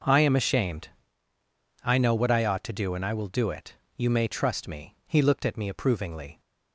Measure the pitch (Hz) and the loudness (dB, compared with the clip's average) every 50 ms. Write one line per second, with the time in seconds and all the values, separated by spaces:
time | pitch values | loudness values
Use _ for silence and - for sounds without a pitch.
0 | - 139 135 147 151 143 131 131 - - - 127 101 90 82 - - - - _ | 4 4 4 6 6 6 4 2 2 2 0 0 0 0 -6 -8 -12 -16 -20 _
1 | _ _ _ _ _ _ _ _ _ _ _ _ _ _ _ _ - 120 123 131 | _ _ _ _ _ _ _ _ _ _ _ _ _ _ _ _ -2 0 2 2
2 | 123 120 117 110 120 120 120 117 117 107 95 95 - - 101 104 101 92 90 90 | 2 2 2 2 2 2 2 2 2 0 0 -2 -4 -6 -6 -4 -2 -2 -2 -2
3 | 95 101 110 110 107 95 - 127 117 98 78 80 _ - - _ _ _ _ - | -4 -4 -4 -4 -6 -4 -2 -2 0 0 -2 -6 _ -18 -20 _ _ _ _ -4
4 | 120 120 120 117 117 110 - - - 127 - - - - 80 76 76 - _ _ | -2 0 0 0 0 -2 -2 -2 -2 -2 -2 -4 -8 -10 -12 -12 -12 -18 _ _
5 | _ _ - 156 139 143 139 _ - 120 - 110 107 98 92 - - 135 120 90 | _ _ 2 2 4 4 2 _ -2 -4 -4 -2 -6 -6 -6 -2 0 0 0 0
6 | 101 85 80 80 71 71 - _ _ _ _ _ _ _ | -2 -8 -8 -10 -12 -12 -16 _ _ _ _ _ _ _